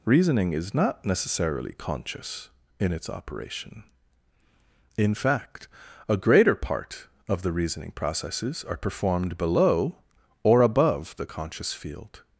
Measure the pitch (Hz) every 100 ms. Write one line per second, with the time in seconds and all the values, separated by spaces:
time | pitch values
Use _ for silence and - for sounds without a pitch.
0 | - 143 185 123 90 78 92 135 196 -
1 | 104 92 - - 82 67 62 - - 69
2 | - - - - - _ _ _ 95 82
3 | - 95 - 50 - - - 113 - _
4 | _ _ _ _ _ _ _ _ _ -
5 | 104 104 131 139 - - - - - -
6 | - 101 113 147 226 101 - 62 - -
7 | - _ - 92 90 85 82 82 82 -
8 | 76 78 78 - 117 160 - - 101 -
9 | 98 90 90 85 85 92 180 85 123 -
10 | _ _ _ _ 107 120 120 117 156 73
11 | 85 - 73 - 78 - - - 78 -
12 | - - _